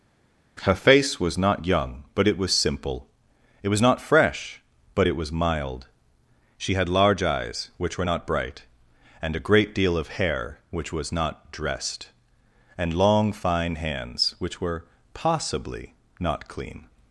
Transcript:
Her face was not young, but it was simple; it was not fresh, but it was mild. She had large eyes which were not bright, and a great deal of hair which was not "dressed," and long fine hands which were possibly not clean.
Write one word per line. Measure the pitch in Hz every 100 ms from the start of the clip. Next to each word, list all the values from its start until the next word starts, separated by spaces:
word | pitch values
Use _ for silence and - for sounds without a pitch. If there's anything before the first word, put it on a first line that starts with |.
| _ _ _ _ _ -
Her | -
face | 92 131 139 139 -
was | 87 82
not | 95 - 80
young, | 85 65 64 -
but | - 101
it | 87
was | 95
simple; | - 82 69 69 65 - _ _ _ _ _
it | 98
was | 101
not | 123 -
fresh, | - 156 104 - - - _ _ _
but | - 90
it | 78
was | 76
mild. | 82 85 80 67 64 - _ _ _ _ _ _ _
She | -
had | 92 87
large | 92 101 98
eyes | 87 67 60 - - _
which | 87 -
were |
not | 87 85 -
bright, | 76 62 - - _ _ _ _ -
and | 80
a | 78
great | 69 104 104
deal | - 92 85
of | 76
hair | - 90 69 58 - _
which | 85 76
was | 80 73
not | 85 78 - -
"dressed," | - 76 67 - - - _ _ _ _ _ _ -
and | 85
long | 82 98 107 107
fine | 98 90 85 85 78
hands | 80 67 62 62 - -
which | 90 -
were | 90 82 - _ _
possibly | - 160 160 - 73 64 58 60 _ _ _
not | 85 71 -
clean. | - 62 - - _ _